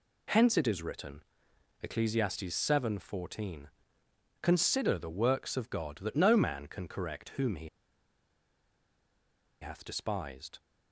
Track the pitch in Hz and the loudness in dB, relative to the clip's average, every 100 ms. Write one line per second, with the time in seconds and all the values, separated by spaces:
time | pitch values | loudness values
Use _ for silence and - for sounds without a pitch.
0 | _ _ - 214 240 175 127 92 82 76 | _ _ 2 6 6 6 2 0 -4 -8
1 | 71 73 _ _ _ _ _ _ - - | -10 -12 _ _ _ _ _ _ -4 0
2 | 113 110 101 - 92 - - 147 123 101 | 2 2 0 -2 -6 -4 2 2 2 -2
3 | - 98 87 - 104 78 69 _ _ _ | -4 -6 -6 -6 -6 -6 -12 _ _ _
4 | _ _ _ _ - 175 - 262 220 90 | _ _ _ _ 2 4 2 2 2 0
5 | 82 87 120 131 - - 107 87 78 73 | -2 2 2 2 -2 -6 -4 -4 -4 -4
6 | 104 143 190 233 95 71 73 - 87 - | -2 4 4 6 4 0 -8 -8 -6 -4
7 | 85 76 - - 131 82 78 _ _ _ | -4 -6 -8 -4 -2 -2 -8 _ _ _
8 | _ _ _ _ _ _ _ _ _ _ | _ _ _ _ _ _ _ _ _ _
9 | _ _ _ _ _ _ - - - - | _ _ _ _ _ _ -12 -10 -8 -6
10 | - 101 76 67 - - _ _ _ | -2 -2 -4 -10 -16 -18 _ _ _